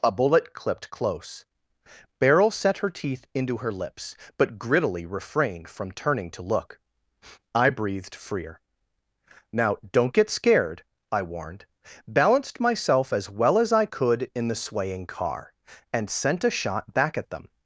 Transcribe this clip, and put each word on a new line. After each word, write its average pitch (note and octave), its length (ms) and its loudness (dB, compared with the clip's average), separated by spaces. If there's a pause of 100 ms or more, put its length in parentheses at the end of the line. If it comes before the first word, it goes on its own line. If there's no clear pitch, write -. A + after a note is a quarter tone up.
A A#2 80 4
bullet C#3 420 2
clipped - 360 -6
close. - 560 -6 (720)
Beryl E3 320 6
set G3 300 0
her G3+ 100 -2
teeth C3+ 460 -6
into B2+ 220 -2
her A2+ 140 -4
lips, - 440 -10 (200)
but C3+ 220 2
grittily A2+ 500 0
refrained F#2+ 640 -4
from F#2+ 220 -8
turning G#2 400 -2
to - 100 -16
look. F#2+ 380 -4 (760)
I B2 160 4
breathed G2 460 -4
freer. E2 460 -8 (920)
"Now, A2 260 0 (140)
don't B2+ 240 2
get G#3+ 160 4
scared," G#2 520 2 (280)
I G#2+ 100 0
warned, E2+ 460 -10 (400)
balanced F#3 520 2
myself E3 540 0
as G2+ 160 -2
well A#2 300 4
as A#3 120 2
I A3 140 4
could A#2+ 480 0
in A#2 140 -2
the A#2 80 0
swaying F#2+ 500 -6
car, D#2 480 -6 (400)
and G#2+ 160 -2
sent E3 340 -2
a A#3+ 60 2
shot - 460 -4
back C#3+ 200 0
at - 140 -6
them. D#2+ 200 -12 (160)